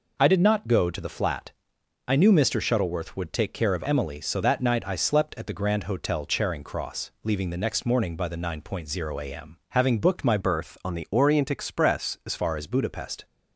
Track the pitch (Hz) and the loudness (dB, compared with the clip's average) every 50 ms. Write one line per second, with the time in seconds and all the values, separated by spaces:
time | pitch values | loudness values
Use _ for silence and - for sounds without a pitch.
0 | _ _ _ _ 135 156 190 175 175 208 220 208 - 110 117 104 90 87 85 - | _ _ _ _ 4 6 6 6 6 4 4 2 2 2 4 4 4 2 0 -4
1 | 82 85 - - 104 85 71 - _ - _ _ _ _ _ _ _ _ _ _ | -10 -10 -4 -2 0 0 0 -2 _ -16 _ _ _ _ _ _ _ _ _ _
2 | _ - 135 135 180 220 208 160 131 - - 110 - - 120 104 98 87 87 85 | _ 0 4 6 8 8 8 8 6 4 2 -2 0 0 0 0 0 0 -2 -4
3 | 82 - - 98 92 80 - - 110 - - - 117 104 92 85 - - 147 135 | -6 -6 -6 -6 -6 -4 -2 -2 -2 -2 0 0 0 2 2 0 0 0 0 0
4 | 98 78 73 73 - - - 101 90 120 135 - 123 123 120 117 - 95 95 85 | 0 -2 -6 -8 -8 -4 -4 0 2 2 0 2 0 0 0 0 -2 -4 -4 -4
5 | - - - 151 151 - - 120 104 - 95 - 101 104 104 104 - 95 98 90 | -2 0 2 0 0 0 -8 -10 -8 -8 -6 -2 0 0 0 0 -2 -4 -6 -4
6 | - - 90 78 73 - - - 110 95 82 73 71 - - 82 71 - - - | -4 -4 -4 -4 -2 -4 -2 -2 -2 -2 -2 -6 -8 -6 -6 -6 -6 -6 -8 -10
7 | - - _ _ _ 110 107 92 95 87 87 87 101 110 - - - 123 123 127 | -12 -12 _ _ _ -2 0 0 0 -2 -2 -2 -4 -4 -4 -2 -2 0 0 0
8 | 107 87 82 85 92 85 85 82 87 85 82 76 - - 104 90 80 76 82 95 | 0 -2 -2 -4 -4 -4 -4 -4 -4 -4 -6 -8 -8 -8 -8 -8 -6 -6 -6 -4
9 | 80 78 73 71 73 69 69 - - 80 80 _ _ _ - 123 127 131 120 107 | -4 -4 -4 -6 -6 -6 -8 -10 -12 -14 -20 _ _ _ 0 2 2 2 2 2
10 | 101 180 185 - - 127 110 101 - 95 85 80 80 - - - - 92 87 85 | 2 0 0 2 0 0 0 2 2 0 0 0 -2 -8 -16 -10 -8 -6 -6 -6
11 | - _ - 117 139 147 151 151 139 - 147 - - - - - 160 127 80 - | -6 _ 0 2 4 4 4 2 2 0 -4 -6 -6 -8 -2 2 2 2 2 0
12 | - - - _ _ - - - - 82 80 78 78 85 117 135 120 92 - - | -4 -8 -10 _ _ -10 -4 -2 -2 -2 -2 -4 -4 -2 -2 -2 -2 -2 -6 -8
13 | 78 - - - - _ _ _ _ _ _ | -10 -10 -12 -14 -14 _ _ _ _ _ _